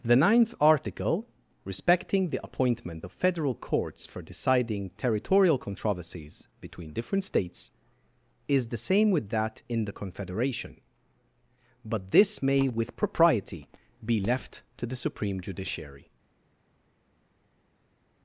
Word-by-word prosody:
"The 120 0 +5
ninth 225 - +5
article, 155 -1 +2 0.4
respecting 175 - +1
the - - -3
appointment 115 -11 -3
of 90 - -9
Federal 170 -7 0
courts - - -3
for - - -10
deciding 115 -7 +1
territorial 130 - +2
controversies 90 -7 -4
between 80 -3 -12
different 195 - -2
States, 90 - -1 0.7
is 135 -5 +2
the 120 - -4
same 200 - +5
with 130 - 0
that 110 -1 -2
in 115 -3 -1
the 100 - -6
confederation; 100 +6 -5 1.0
but 105 -4 -5
this 210 +1 +6
may 135 0 +2
with 115 -2 -3
propriety - - +1 0.4
be 115 -2 +1
left 120 +6 -3
to 120 - -5
the 130 - -5
supreme 100 -6 -1
judiciary. 90 -7 -8
115 Hz, 115 wpm, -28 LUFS, 100-145 Hz, 1.0 s, this